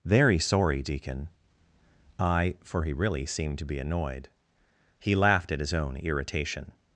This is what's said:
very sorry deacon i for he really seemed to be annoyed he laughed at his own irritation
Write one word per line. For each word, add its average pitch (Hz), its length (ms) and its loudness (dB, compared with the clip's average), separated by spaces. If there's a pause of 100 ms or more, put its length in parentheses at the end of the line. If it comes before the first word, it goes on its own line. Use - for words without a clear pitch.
very 107 340 6
sorry 80 420 2
deacon 69 480 -6 (880)
i 87 460 2
for 85 220 -2
he 78 80 -2
really 73 340 -2
seemed 76 320 -4
to 78 60 -6
be 71 120 -6
annoyed 69 520 -4 (720)
he 101 160 0
laughed 98 360 4
at 71 80 -2
his 73 140 -2
own 71 240 -2
irritation 73 760 -4 (240)